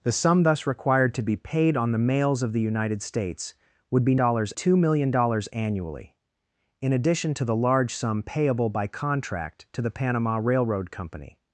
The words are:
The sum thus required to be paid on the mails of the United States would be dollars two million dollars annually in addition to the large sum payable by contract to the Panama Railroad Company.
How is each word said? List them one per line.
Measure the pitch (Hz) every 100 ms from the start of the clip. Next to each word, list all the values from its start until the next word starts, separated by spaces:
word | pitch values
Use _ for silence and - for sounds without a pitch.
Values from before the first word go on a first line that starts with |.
The | 123
sum | - 170 180
thus | 160 151
required | 147 127 139 131 127
to | 127
be | 107
paid | 104 - 160 160 143
on | 117
the | 113
mails | 120 139 143 131
of | 123
the | 113
United | 110 110 110 104
States | - 117 92 80 - - _ _ _
would | 127
be | 123 131
dollars | 120 117 107
two | - 180 185
million | 165 151 139
dollars | 127 120 110 101
annually | 113 110 101 85 69 - _ _ _ _ _ _ _
in | 131
addition | 131 139 170 160
to | 139
the | 120
large | 113 123 131 123
sum | - 117 107
payable | - 156 147 120 113
by | 104 104
contract | - 143 143 - 90 78 _ -
to | -
the | 117
Panama | - 131 120 117 113
Railroad | 113 127 120 101 90
Company. | - 85 78 71 _ _